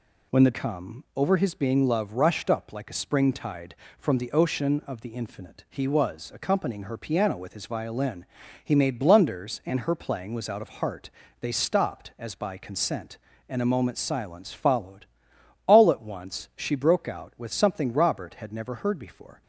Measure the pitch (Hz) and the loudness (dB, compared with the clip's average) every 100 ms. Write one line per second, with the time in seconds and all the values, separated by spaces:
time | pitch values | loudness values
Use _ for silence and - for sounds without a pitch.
0 | _ _ _ 131 131 - 127 90 92 113 | _ _ _ 6 6 4 -6 -6 -10 -12
1 | - - 147 185 190 - 131 135 131 113 | -10 -2 2 4 2 0 2 4 4 2
2 | 104 110 156 - - 165 - 107 - - | -2 2 2 2 0 0 0 -12 -10 -10
3 | - 143 135 127 113 90 87 - - - | -2 2 2 0 -8 -10 -14 -18 -20 -6
4 | - 131 120 151 170 - 139 143 - 120 | 0 0 0 2 2 0 0 0 -4 -10
5 | 120 117 113 - 90 - _ - 135 151 | -8 -8 -8 -10 -16 -18 _ -4 0 2
6 | 117 78 - - - 190 143 104 95 113 | 0 -2 -16 -10 -2 0 0 -6 -8 -10
7 | - 160 202 98 90 107 - 113 113 117 | -2 2 2 0 -8 -12 -8 -6 -4 -2
8 | 135 92 - - - - - 147 135 120 | -2 -4 -16 -20 -20 -20 2 4 4 2
9 | 139 214 147 90 101 - - 127 120 170 | 8 8 8 0 -10 -10 -4 -2 -2 -4
10 | - 101 95 117 110 104 113 - 147 85 | -2 -4 -4 -6 -4 -6 -8 -4 -4 -4
11 | - - - _ 123 - - 208 123 - | -14 -20 -20 _ -6 -4 0 2 2 -2
12 | - - 113 - 104 95 - 98 - 107 | -18 -12 -10 -8 -8 -8 -10 -6 -4 -4
13 | 90 - _ _ _ 127 123 127 123 - | -8 -20 _ _ _ -2 0 2 0 -2
14 | - 143 98 87 92 - 143 123 92 98 | -4 -4 -6 -12 -14 -10 -4 -4 -6 -20
15 | - _ _ _ _ _ - 214 202 139 | -20 _ _ _ _ _ 6 8 8 2
16 | 107 95 95 - - - - 139 147 175 | -6 -10 -10 -12 -14 -10 -4 0 2 2
17 | - 87 85 - 117 - 202 - 131 120 | 0 -10 -12 -12 -10 0 0 2 -2 2
18 | 165 104 87 - 104 110 110 120 202 180 | 2 0 -10 -12 -10 -8 -8 -4 -4 -4
19 | 98 - - - | -10 -16 -20 -20